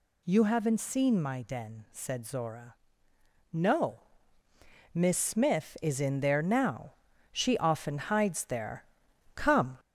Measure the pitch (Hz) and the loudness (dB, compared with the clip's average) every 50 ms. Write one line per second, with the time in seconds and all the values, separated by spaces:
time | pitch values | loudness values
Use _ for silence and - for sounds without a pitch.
0 | _ _ _ _ _ 170 180 220 220 208 233 233 208 226 226 208 - - - 262 | _ _ _ _ _ 2 4 4 4 4 2 0 0 0 0 0 -2 -4 0 2
1 | 262 262 233 185 151 139 131 127 120 - 135 120 113 107 113 110 107 _ - - | 2 4 2 2 0 -2 -4 -6 -8 -8 -8 -8 -8 -10 -12 -16 -16 _ -16 -12
2 | - - 135 123 113 - - 131 120 113 110 120 120 120 - _ _ _ _ _ | -6 -6 -6 -6 -6 -6 -6 -6 -6 -6 -8 -12 -16 -20 -20 _ _ _ _ _
3 | _ _ _ _ _ _ _ _ _ _ - 160 170 202 269 339 - 120 107 - | _ _ _ _ _ _ _ _ _ _ -4 0 2 2 4 2 0 -4 -4 -12
4 | _ _ _ _ _ _ _ _ _ _ _ _ - - - - - - - 165 | _ _ _ _ _ _ _ _ _ _ _ _ -20 -20 -20 -20 -20 -8 -2 2
5 | 175 180 175 - - - - 220 254 302 220 156 - - - - - 160 139 127 | 2 2 2 2 -2 -2 0 2 2 2 2 0 -2 -6 -14 -4 -4 -2 0 0
6 | 143 135 139 139 135 139 143 147 156 180 220 262 269 196 117 - - 143 - _ | 0 0 0 0 2 2 2 2 2 2 2 2 2 0 -2 -6 -14 -18 -20 _
7 | _ _ _ _ _ _ - - - 254 247 - - 160 156 - - 160 143 143 | _ _ _ _ _ _ -6 -2 0 0 2 2 4 2 2 2 -2 -6 -6 -6
8 | - - 214 214 214 202 156 - - - 127 117 107 107 117 - - _ _ _ | -4 0 0 2 2 0 -2 -4 -6 -6 -6 -6 -6 -8 -10 -12 -16 _ _ _
9 | _ _ _ _ _ - _ - - 294 302 254 139 127 131 - _ _ | _ _ _ _ _ -16 _ 0 2 4 4 4 2 0 -4 -14 _ _